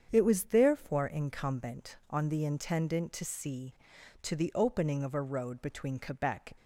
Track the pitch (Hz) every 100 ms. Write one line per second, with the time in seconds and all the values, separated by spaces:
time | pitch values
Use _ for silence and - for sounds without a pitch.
0 | - 226 208 190 - 220 269 294 - 147
1 | 139 156 143 - 139 131 120 123 - -
2 | _ 147 151 156 151 147 - 165 160 165
3 | 170 - 170 - 147 127 131 - - -
4 | - - - 156 160 - 233 - 156 143
5 | 139 147 135 135 123 123 147 - 139 131
6 | - 135 139 95 - -